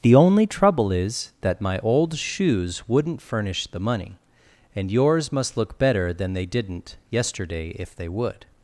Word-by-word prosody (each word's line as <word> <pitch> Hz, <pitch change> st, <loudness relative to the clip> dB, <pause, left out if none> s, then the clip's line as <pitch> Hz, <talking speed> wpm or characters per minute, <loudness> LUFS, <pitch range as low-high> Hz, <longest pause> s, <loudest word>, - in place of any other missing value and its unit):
"The 120 Hz, 0 st, +9 dB
only 195 Hz, +9 st, +8 dB
trouble 195 Hz, -, +3 dB
is 95 Hz, +6 st, -2 dB
that 95 Hz, 0 st, -1 dB
my 95 Hz, -1 st, -2 dB
old 150 Hz, +8 st, +2 dB
shoes 105 Hz, -, -1 dB
wouldn't 150 Hz, +7 st, +1 dB
furnish 105 Hz, -5 st, -3 dB
the -, -, -11 dB
money; 100 Hz, -4 st, -4 dB, 0.5 s
and 95 Hz, -1 st, -5 dB
yours 145 Hz, +5 st, +3 dB
must 130 Hz, -3 st, -2 dB
look 110 Hz, -, -3 dB
better 95 Hz, -10 st, +2 dB
than 95 Hz, +1 st, -5 dB
they 90 Hz, 0 st, -4 dB
didn't 95 Hz, -3 st, -6 dB
yesterday, 95 Hz, -9 st, -4 dB
if 90 Hz, -, -11 dB
they 85 Hz, -, -9 dB
would." 115 Hz, +8 st, -5 dB
110 Hz, 165 wpm, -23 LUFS, 95-135 Hz, 0.5 s, The